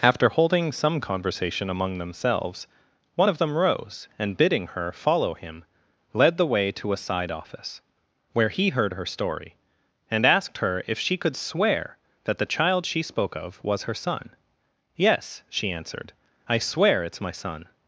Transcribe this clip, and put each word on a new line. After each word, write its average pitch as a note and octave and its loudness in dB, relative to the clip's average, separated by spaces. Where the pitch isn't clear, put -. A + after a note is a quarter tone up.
After B2 6
holding E3 2
some D#3 0
conversation F#2+ -2
among F#2 -2
themselves, F2+ -4
one G3 4
of E3+ 0
them D3+ 0
rose, E3 0
and G2+ -2
bidding D3+ 4
her F2 -6
follow C#3+ 0
him, E2 -14
led D#3 6
the E3+ 4
way G2+ 4
to G2+ -4
a F#2+ 0
side F2+ -4
office, - -12
where A2+ 4
he F#3+ 0
heard A#2 0
her F2+ -6
story, - -6
and A2 2
asked F3 4
her F#2 0
'if - -2
she - -2
could D3+ -2
swear D#3+ -2
that G#2+ 0
the - 0
child F3+ 2
she D#3+ -4
spoke - -2
of E2 -8
was G2+ 0
her A2+ -4
son?' - -6
'Yes,' - 0
she - -4
answered, - -8
'I A#2 2
swear D#3 2
it's - -8
my F2+ -4
son.' D#2+ -8